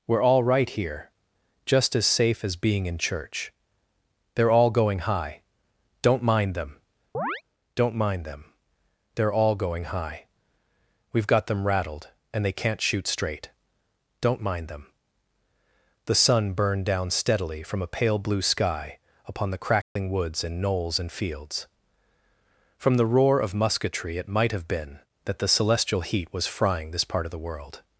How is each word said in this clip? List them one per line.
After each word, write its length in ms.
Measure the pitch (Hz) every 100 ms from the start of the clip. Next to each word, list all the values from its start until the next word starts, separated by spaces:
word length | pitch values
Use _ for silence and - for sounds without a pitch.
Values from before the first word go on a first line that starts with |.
| -
We're 160 | 113
all 200 | 123 131
right 240 | 120 131 120
here. 440 | - 85 73 - _ _ _ _ _
Just 300 | - 135 -
as 120 | 120 -
safe 360 | - 113 110
as 120 | 101
being 300 | 87 110 101
in 120 | 92 85
church... 560 | - 85 - - - _ _ _ _ _ _ _ _
They're 160 | - 113
all 180 | 117 120
going 300 | 113 107 95
high. 420 | 107 95 76 - _ _ _ _ _ _
Don't 220 | 120 127
mind 320 | 117 110 98
them... 220 | 85 71 - _ _ _ 480 784 1077 _ _ _ -
Don't 200 | 120 110
mind 280 | 104 92
them... 220 | 76 71 - _ _ _ _ _ _ -
They're 160 | 107
all 220 | 104 110
going 320 | 104 92 85 85
high. 400 | 95 78 67 _ _ _ _ _ _ _ _ _
We've 160 | 117 104
got 180 | 113 -
them 220 | 101 101
rattled 400 | 98 80 76 - _ _
and 120 | 110
they 80 | 101
can't 300 | - 117 104
shoot 240 | - 101 -
straight. 440 | - 85 78 - _ _ _ _ _ _ _
Don't 220 | 120 123
mind 240 | 104 87 78
them." 220 | 73 71 _ _ _ _ _ _ _ _ _ _ _ -
The 100 | 110
sun 380 | - 120 101
burned 300 | 92 101 98
down 280 | 98 92 92
steadily 500 | - - 107 85 78
from 220 | 80 98
a 60 | 90
pale 320 | - 117 107
blue 220 | 104 101
sky 580 | 92 - 95 78 76 - _ _ -
upon 240 | - 101
the 60 | 92
crackling 520 | - 107 - 101 95
woods 360 | 95 85 78
and 160 | 82 85
knolls 360 | 98 95 85 80
and 140 | 87
fields. 560 | - 95 73 76 - - _ _ _ _ _ _ _ _ _ _ _
From 180 | 135
the 100 | 127
roar 360 | 113 127 135 135
of 120 | 101
musketry 640 | 98 107 - 98 - 85 87
it 120 | 90
might 240 | 104 117
have 160 | 104 82
been 300 | 87 73 73 _ _
that 140 | - -
the 100 | 101
celestial 500 | - 107 117 - 98
heat 300 | 85 104 85
was 160 | 92 -
frying 440 | - 101 87 80
this 120 | 87
part 220 | - 92
of 60 | 82
the 120 | 82
world. 360 | 82 78 69 - _